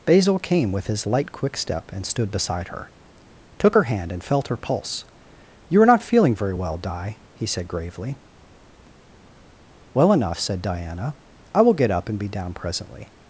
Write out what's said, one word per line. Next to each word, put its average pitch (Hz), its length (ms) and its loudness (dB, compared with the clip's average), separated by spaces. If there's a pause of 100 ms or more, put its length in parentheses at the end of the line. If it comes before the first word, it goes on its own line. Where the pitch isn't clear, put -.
Basil 190 340 4
came 147 320 0
with 95 160 -4
his 107 200 -2
light 131 260 -2
quick - 240 -4
step - 360 -6
and 95 140 -8
stood 107 260 -2
beside 90 360 -4
her; - 240 -12 (680)
took 208 180 4
her 208 100 6
hand 95 280 -4
and 87 100 -6
felt 139 260 0
her 120 80 -2
pulse. - 480 -6 (640)
"You 196 140 6
are 220 40 8
not 226 160 6
feeling 180 340 4
very 98 180 -2
well, 90 240 -4
Di," 87 420 -8 (140)
he - 140 -8
said 90 200 -6
gravely. 87 520 -8 (1800)
"Well 165 180 6
enough," 101 260 0
said 98 240 -4
Diana. 87 540 -6 (380)
"I 196 80 6
will 233 120 6
get 135 160 2
up 90 180 0
and 107 100 -4
be 101 100 -4
down 92 260 -6
presently." - 560 -10 (200)